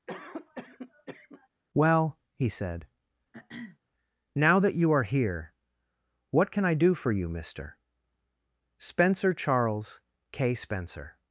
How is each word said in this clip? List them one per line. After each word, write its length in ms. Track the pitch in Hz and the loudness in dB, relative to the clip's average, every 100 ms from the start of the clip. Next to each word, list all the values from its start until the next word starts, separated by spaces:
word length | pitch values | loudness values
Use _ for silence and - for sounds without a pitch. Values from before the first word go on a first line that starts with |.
| - - - 359 - - - - 254 _ - - - - _ _ _ | -12 -14 -12 -16 -14 -16 -16 -18 -20 _ -20 -20 -20 -20 _ _ _
"Well," 460 | 143 160 165 160 - _ | 2 4 4 2 -4 _
he 140 | _ 123 | _ -2
said, 380 | - 92 85 - _ _ _ _ - _ 240 226 _ _ _ _ _ _ | -2 -6 -6 -12 _ _ _ _ -20 _ -16 -16 _ _ _ _ _ _
"now 240 | 143 156 190 | 2 4 4
that 160 | 196 | 2
you 160 | 170 165 | 2 2
are 120 | 147 | 2
here, 500 | 107 139 110 85 80 _ _ _ _ _ _ _ _ | 2 0 0 -2 -8 _ _ _ _ _ _ _ _
what 220 | 139 196 | 0 2
can 140 | 208 | 0
I 100 | 185 | 0
do 180 | 156 175 | 4 4
for 180 | 180 123 | 2 0
you, 160 | 101 85 | 0 -2
Mister" 520 | 82 80 - 73 _ _ _ _ _ _ _ _ _ _ _ | -6 -8 -12 -14 _ _ _ _ _ _ _ _ _ _ _
"Spencer 560 | - - 180 196 190 | -6 2 2 4 0
Charles 680 | 175 - 127 117 107 107 - _ _ _ | 0 2 2 2 -2 -6 -14 _ _ _
K. 220 | - 127 | -2 -2
Spencer." 640 | 123 - 98 87 - 69 _ _ | -2 -4 -6 -6 -10 -12 _ _